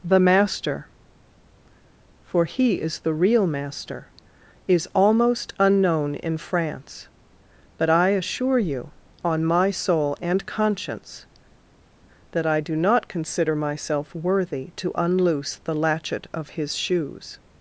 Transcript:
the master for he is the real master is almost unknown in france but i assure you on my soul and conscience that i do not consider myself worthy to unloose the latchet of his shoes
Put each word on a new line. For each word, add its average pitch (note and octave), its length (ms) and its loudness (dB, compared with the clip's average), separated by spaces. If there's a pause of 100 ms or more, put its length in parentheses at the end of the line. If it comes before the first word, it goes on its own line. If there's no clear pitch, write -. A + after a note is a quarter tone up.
the F#3 160 4
master F#3 680 2 (1400)
for E3+ 220 0
he A#3+ 360 2
is D#3+ 200 -6
the D#3+ 120 -2
real G3+ 320 4
master C#3+ 640 -6 (600)
is F3 280 2
almost A3+ 640 2
unknown F3+ 560 2
in D#3+ 220 -4
france D#3 720 -6 (680)
but D#3+ 120 0
i F3 200 4
assure B3+ 480 0
you D#3+ 360 -2 (300)
on D#3+ 200 0
my F3 260 2
soul D#3+ 520 0
and F3+ 240 0
conscience - 800 -4 (1080)
that E3 140 0
i D#3 140 2
do D#3 160 -4
not F#3+ 320 2
consider D#3+ 480 -2
myself D3 580 -4
worthy E3+ 640 -2
to - 180 -4
unloose E3+ 680 0
the D#3+ 100 -2
latchet D#3 600 -2
of D#3+ 160 -8
his D3 260 -6
shoes - 640 -6 (200)